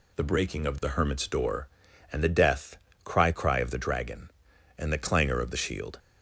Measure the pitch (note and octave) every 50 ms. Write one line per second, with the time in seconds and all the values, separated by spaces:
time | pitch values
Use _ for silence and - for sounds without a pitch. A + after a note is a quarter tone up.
0 | _ _ _ - D#2 D2 E2+ F2 F#2+ F#2 - D#2+ D2+ C#2+ C#2 C#2 - C#2 - -
1 | D#2 C#2+ C2+ C2 - - - C2+ B1 A1+ - - - - - _ - - - -
2 | - - - D2+ D#2 E2+ E2+ E2+ E2+ D2 C2+ - - - - - _ _ - _
3 | _ - - F#2 E2+ E2+ D#2+ - - D#2+ C2 B1+ B1 A#1+ - C2 - - C2+ B1
4 | B1+ A1+ - - - - _ _ _ _ _ _ - _ - - - D2+ D#2 D2+
5 | - - - E2 D2+ C2+ B1+ A#1+ A#1+ A#1+ B1 A#1+ - - A1+ G1+ G1+ - - -
6 | _ _ _ _